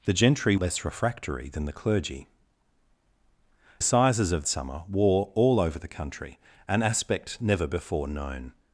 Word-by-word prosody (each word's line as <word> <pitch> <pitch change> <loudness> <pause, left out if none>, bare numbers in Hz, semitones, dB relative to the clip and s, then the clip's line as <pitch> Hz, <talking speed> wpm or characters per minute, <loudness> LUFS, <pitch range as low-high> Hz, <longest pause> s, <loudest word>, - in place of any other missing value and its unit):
The 100 - +2
gentry 115 +1 +5
less 90 -2 -2
refractory 75 - -4
than 75 +2 -7
the 75 - -5
clergy. 80 - -3 1.5
Assizes 120 -6 +4
of 80 -5 -1
summer 70 +5 -3
wore 100 0 +2
all 120 +1 +5
over 80 -5 0
the - - -13
country - - -11 0.3
an 105 +4 +2
aspect 110 +2 -1
never 100 -5 +1
before 70 -2 -4
known. 70 -3 -9
95 Hz, 135 wpm, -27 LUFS, 75-110 Hz, 1.5 s, gentry